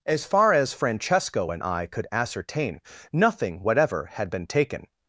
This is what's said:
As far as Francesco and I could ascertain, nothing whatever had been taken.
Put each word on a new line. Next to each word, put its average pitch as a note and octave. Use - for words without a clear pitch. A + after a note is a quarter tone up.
As D3+
far G#3
as C#3+
Francesco A2+
and E2+
I F2
could -
ascertain, A2+
nothing A2
whatever G#2+
had G2+
been F2+
taken. -